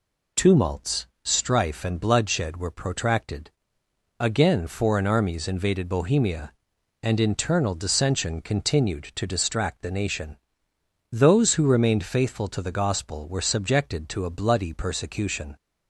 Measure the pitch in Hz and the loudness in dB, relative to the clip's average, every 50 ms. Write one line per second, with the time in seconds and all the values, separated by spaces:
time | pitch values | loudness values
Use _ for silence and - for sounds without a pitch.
0 | _ _ _ _ _ _ _ - - 185 190 143 90 76 73 - _ - - - | _ _ _ _ _ _ _ 4 6 8 8 8 6 2 -2 -6 _ -6 -6 -6
1 | - _ _ _ _ - - - - - 127 120 92 80 76 - - 92 90 85 | -6 _ _ _ _ -2 -2 0 0 0 0 0 0 -2 -4 -6 -6 -4 -4 -2
2 | - 107 120 120 110 98 - - 90 80 82 87 87 82 - - - 117 110 - | 2 4 4 4 4 0 -4 -4 -4 -6 -6 -6 -8 -8 -8 -6 -8 -6 -6 -2
3 | - 117 113 110 _ - 85 80 78 - _ _ _ _ _ _ _ _ _ _ | 0 0 0 0 _ -6 -12 -12 -12 -16 _ _ _ _ _ _ _ _ _ _
4 | _ _ _ _ 120 117 104 135 151 185 175 104 85 - - - 117 110 107 101 | _ _ _ _ -4 -2 2 4 4 4 4 0 -2 -6 -4 -2 0 2 2 2
5 | 95 101 110 117 107 92 82 82 80 95 95 90 92 101 98 95 90 90 95 90 | 2 2 2 2 2 0 -2 -4 -4 -4 -4 -2 0 -2 -2 -2 -4 -2 -2 -2
6 | 85 87 139 147 123 98 82 78 73 - _ _ _ _ _ _ _ _ _ _ | 0 2 2 2 2 0 -2 -6 -10 -14 _ _ _ _ _ _ _ _ _ _
7 | - 113 113 107 113 107 104 - - - 165 180 143 101 92 82 98 95 - - | -2 0 2 2 2 0 0 -2 -2 0 0 2 2 0 -2 -4 -4 -2 0 0
8 | 135 135 135 - - 87 82 82 - - 107 101 - - - 151 127 101 80 71 | 2 2 0 0 -2 -4 -6 -6 -4 -2 -4 -2 0 2 2 2 2 2 -2 -4
9 | - - _ - - 90 92 87 - - - 113 104 87 - _ - 87 92 98 | -10 -12 _ -8 -6 -4 -2 -2 -2 -2 -2 -2 -2 -2 -6 _ -8 -4 -2 -2
10 | 101 95 - - 78 78 76 _ _ _ _ _ _ _ _ _ _ _ _ _ | -2 -2 -4 -6 -8 -12 -12 _ _ _ _ _ _ _ _ _ _ _ _ _
11 | _ _ - 110 135 151 190 226 233 - - - 151 139 127 117 117 113 110 107 | _ _ 2 6 6 8 8 6 4 2 2 2 4 4 6 6 6 4 4 2
12 | 95 - - 127 131 120 - - 107 98 - - 90 92 90 101 101 101 98 - | 0 -2 -2 -2 -2 -2 -2 -6 -8 -6 -6 -6 -6 -4 -2 0 0 0 0 -2
13 | - - 78 76 76 71 92 92 - - - 110 98 95 131 143 143 _ - 80 | -6 -8 -12 -12 -10 -6 -6 -4 -2 0 -2 -2 0 2 0 0 0 _ -8 -10
14 | 78 - - 101 92 87 87 85 101 110 120 113 95 82 80 - - 92 90 - | -8 -8 -6 -4 -4 -4 -4 -2 2 2 2 2 0 -6 -6 -6 -6 -4 -4 -6
15 | - 87 - - 104 95 - - 82 73 73 _ _ _ _ _ _ | -8 -8 -6 -4 -4 -4 -4 -8 -10 -12 -14 _ _ _ _ _ _